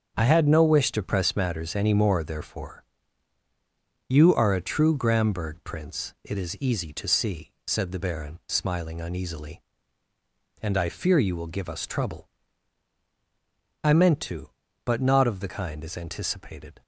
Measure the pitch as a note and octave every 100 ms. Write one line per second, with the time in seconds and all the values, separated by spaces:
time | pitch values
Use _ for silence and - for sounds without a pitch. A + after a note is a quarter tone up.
0 | _ - A2+ E3 D3 D#3 D#3+ D3+ - -
1 | - G2 F#2 - F2+ E2 E2 G2+ G#2+ G#2
2 | G#2 F2+ D#2+ D#2 - D2+ - - _ _
3 | _ _ _ _ _ _ _ _ _ _
4 | _ C3 E3+ E3 A2 F#2+ - - D#3 C#3+
5 | A#2 A2+ A2 F#2 D#2+ D2+ - D#2+ D#2 -
6 | - _ - G2 F2 - C3+ A2 D#2+ -
7 | D2+ - G#2+ D#2+ - _ - - F#2 F2+
8 | F2+ D#2 D2+ D#2 - - F#2+ F2 D#2+ E2
9 | E2+ F2+ F2+ D#2 D2+ D#2 _ _ _ _
10 | _ _ _ _ _ _ G#2+ F#2+ F2 -
11 | F3+ F3 G2 E2+ E2 E2+ F2+ D#2+ - -
12 | A#2+ D#2 _ _ _ _ _ _ _ _
13 | _ _ _ _ _ _ _ _ D3+ D#3
14 | F3+ D3 - D#2+ C2+ _ _ _ - A#2+
15 | C3 C3+ B2 G2 G2 - F2 D2+ D#2+ -
16 | E2+ - G2 - - D2+ D2 -